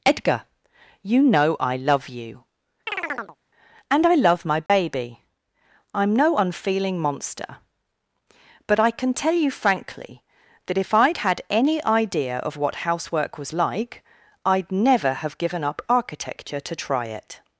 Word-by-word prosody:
"Edgar! - - +2 0.6
You 235 +7 +3
know 165 - +5
I 130 0 -1
love 135 0 +1
you. 120 0 -13 1.5
And 310 +5 +5
I 350 - +6
love 175 - +4
my 155 0 0
baby 155 -10 -1 0.7
I'm 200 +1 +1
no 300 +5 +4
unfeeling 190 - -1
monster! 145 -3 -5 1.1
But 210 - +3
I 225 +1 +5
can 255 +2 -2
tell 315 +5 +1
you 325 -5 +2
frankly 200 -7 -3 0.4
that 180 - -4
if 195 +1 -1
I'd 260 +10 +5
had 185 -3 0
any 290 +9 +2
idea 205 - 0
of 150 -1 -6
what 145 +2 -3
housework 170 -3 -2
was 145 +1 -8
like 190 +7 -2 0.4
I'd 190 -2 +1
never 205 - +3
have 150 +1 -7
given 170 -2 -3
up 145 +1 -3
architecture 190 -10 -2
to 165 +4 -8
try 135 -6 -3
it." 110 -1 -12
180 Hz, 140 wpm, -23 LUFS, 145-225 Hz, 1.5 s, I